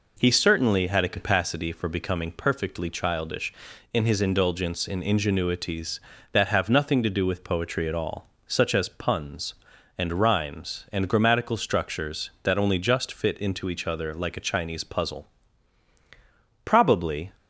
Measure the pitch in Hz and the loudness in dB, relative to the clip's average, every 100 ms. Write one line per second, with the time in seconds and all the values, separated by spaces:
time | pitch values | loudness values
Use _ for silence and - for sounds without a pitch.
0 | _ - 127 - 202 202 120 98 90 95 | _ 0 2 4 4 4 4 4 2 2
1 | 90 92 - 95 85 82 82 80 85 85 | 0 -4 0 0 0 -4 -6 -4 -4 -4
2 | - 90 82 - 143 131 95 - 87 - | -2 -2 -4 -2 -2 -2 -4 -4 -6 -2
3 | 90 82 80 - - - - - _ 117 | -2 -2 -4 -6 -8 -10 -20 -20 _ 0
4 | 110 101 98 95 90 87 87 85 - 92 | 2 2 2 4 2 2 -4 -4 -6 -4
5 | 85 104 104 95 90 87 - 82 82 - | 0 2 2 2 0 -2 -4 -6 -8 -10
6 | - - - 104 98 104 95 131 143 135 | -14 -20 0 2 4 2 4 2 4 2
7 | 110 98 92 87 - 85 85 - 80 82 | 2 2 0 -2 -2 -2 0 -2 -2 -2
8 | 80 - - _ _ - 123 107 90 _ | -4 -8 -14 _ _ 0 2 2 -2 _
9 | - 92 73 76 - - _ - _ - | -2 -2 -4 -10 -12 -12 _ -20 _ -6
10 | 87 87 113 92 73 78 82 - - 101 | -4 2 2 2 -2 -10 -12 -14 -6 -4
11 | 92 107 113 120 117 113 - 95 - - | 2 4 4 2 0 -6 0 -2 -2 -6
12 | 78 78 - _ - 95 101 92 95 127 | -6 -6 -10 _ 0 2 2 0 0 0
13 | - - 107 - 101 95 95 87 - 82 | -2 -2 -2 0 -4 -4 -6 -4 -4 -4
14 | 78 78 87 92 - 92 82 80 - - | -6 -4 -6 -4 -4 -4 -4 -8 -4 -4
15 | 82 71 - _ _ _ _ _ _ _ | -4 -6 -14 _ _ _ _ _ _ _
16 | _ - _ _ _ _ - 220 185 98 | _ -20 _ _ _ _ 2 4 6 4
17 | 82 76 90 _ | 2 -4 -8 _